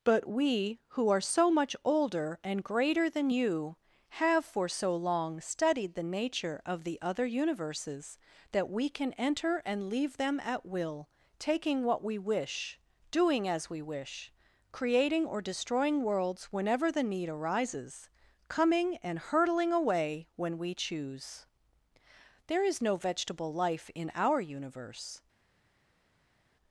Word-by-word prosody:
But 225 -1 +5
we, 225 -2 +1
who 235 -4 +2
are 195 -1 +5
so 335 - +5
much 295 -4 +3
older 180 - +1
and 195 0 -2
greater 300 +11 +3
than 295 -2 0
you, 170 -12 +1 0.4
have 325 -1 +4
for 185 -4 -2
so 180 0 0
long 170 -2 -1
studied 240 - +1
the 175 - -4
nature 185 - -3
of 180 -2 -4
the 165 -2 -6
other 185 +9 -1
universes 160 - -3 0.4
that 195 -3 +1
we 235 +9 0
can 275 -3 -3
enter 295 +7 +1
and 200 -1 -3
leave 265 +5 -1
them 275 +1 +1
at 245 -4 -4
will, 160 -5 -5 0.3
taking 305 -3 +1
what 240 -3 +1
we 215 0 -3
wish, 210 +2 -2 0.3
doing 310 - +4
as 165 -2 -2
we 160 -2 -6
wish, 145 -3 -8 0.4
creating 265 +6 +3
or 210 -8 -4
destroying 250 - +1
worlds 185 -4 -1
whenever 225 +11 +1
the 295 -4 +1
need 185 -5 -3
arises, 165 +11 -3 0.4
coming 340 +2 +3
and 175 -2 -5
hurtling 340 - +3
away 165 - +1
when 170 -1 -3
we 175 +1 -4
choose. 140 -6 -6 1.0
"There 360 +5 +2
is 365 -9 +1
no 210 -4 +2
vegetable 175 -2 -3
life 170 -1 -1
in 165 -1 -6
our 260 - +3
universe. 135 - -10
205 Hz, 140 wpm, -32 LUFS, 170-285 Hz, 1.0 s, But